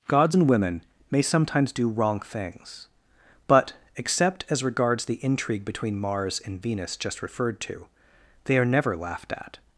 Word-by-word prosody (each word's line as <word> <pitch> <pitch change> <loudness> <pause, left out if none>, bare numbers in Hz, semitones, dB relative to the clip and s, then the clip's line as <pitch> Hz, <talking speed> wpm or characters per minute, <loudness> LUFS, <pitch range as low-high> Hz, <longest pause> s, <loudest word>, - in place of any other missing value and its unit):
Gods 155 +4 +5
and 175 -6 +6
women 95 -9 +2 0.3
may 140 - +4
sometimes 145 -2 +2
do 120 -2 0
wrong 110 -2 0
things, - - -11 0.6
but, - - +6 0.2
except 180 +1 +1
as 150 -5 0
regards 120 -2 +1
the 115 - -4
intrigue 120 -6 -2
between 110 -1 -5
Mars 100 -1 -3
and 95 -2 -10
Venus 100 -6 -5
just - - -6
referred 120 -5 -4
to, - - -9 0.6
they 135 - +3
are 125 - +5
never 125 -4 +2
laughed 85 +1 -9
at. - - -10
120 Hz, 160 wpm, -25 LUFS, 100-140 Hz, 0.6 s, and